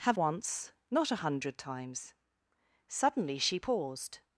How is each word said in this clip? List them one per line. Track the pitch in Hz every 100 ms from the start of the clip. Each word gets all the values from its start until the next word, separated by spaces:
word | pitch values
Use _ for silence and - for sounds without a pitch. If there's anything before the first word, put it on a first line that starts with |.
"Have | - 214
once | 156 165 - - - _ _
not | 285 311
a | 220
hundred | 160 143 139 -
times." | 139 127 127 127 - _ _ _ _ _ _ _ _
Suddenly | - 269 277 151 139
she | - 180
paused. | - 226 139 131 - - _